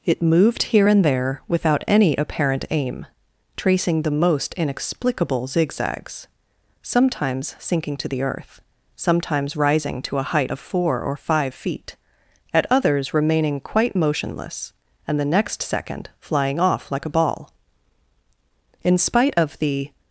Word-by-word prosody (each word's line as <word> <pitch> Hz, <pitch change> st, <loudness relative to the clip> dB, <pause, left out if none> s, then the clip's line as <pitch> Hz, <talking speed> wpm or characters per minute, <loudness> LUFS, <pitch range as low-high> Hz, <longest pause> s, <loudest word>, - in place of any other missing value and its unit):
It 165 Hz, -1 st, +1 dB
moved 175 Hz, +8 st, +4 dB
here 205 Hz, -3 st, +5 dB
and 205 Hz, -2 st, +6 dB
there 135 Hz, -2 st, 0 dB
without 160 Hz, -3 st, +1 dB
any 205 Hz, -8 st, +5 dB
apparent 140 Hz, -2 st, -1 dB
aim, 140 Hz, -5 st, -3 dB, 0.5 s
tracing 180 Hz, -4 st, +1 dB
the 155 Hz, -, 0 dB
most 150 Hz, 0 st, +1 dB
inexplicable 160 Hz, -, -2 dB
zigzags, 150 Hz, +2 st, -3 dB, 0.5 s
sometimes 150 Hz, -, 0 dB
sinking 155 Hz, -5 st, -3 dB
to -, -, -4 dB
the 130 Hz, -1 st, -4 dB
earth, 135 Hz, -, -6 dB, 0.3 s
sometimes 155 Hz, -3 st, 0 dB
rising 145 Hz, -3 st, +1 dB
to 140 Hz, -, -3 dB
a 135 Hz, -, -2 dB
height 150 Hz, -5 st, 0 dB
of -, -, -5 dB
four 180 Hz, +1 st, -1 dB
or 140 Hz, -, -4 dB
five 150 Hz, -5 st, -1 dB
feet, -, -, -7 dB, 0.6 s
at -, -, +3 dB
others 145 Hz, -, +2 dB
remaining 155 Hz, -1 st, +2 dB
quite 220 Hz, -, 0 dB
motionless, 155 Hz, -5 st, -3 dB, 0.3 s
and 150 Hz, -, 0 dB
the 145 Hz, -, 0 dB
next 180 Hz, +9 st, +1 dB
second -, -, -6 dB
flying 140 Hz, -1 st, -1 dB
off 185 Hz, -3 st, +1 dB
like 135 Hz, +2 st, -4 dB
a 155 Hz, -, -5 dB
ball. 165 Hz, 0 st, 0 dB, 1.3 s
In 180 Hz, 0 st, +4 dB
spite 240 Hz, +9 st, +3 dB
of 160 Hz, -3 st, +1 dB
the 140 Hz, -2 st, -2 dB
155 Hz, 140 wpm, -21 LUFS, 140-175 Hz, 1.3 s, and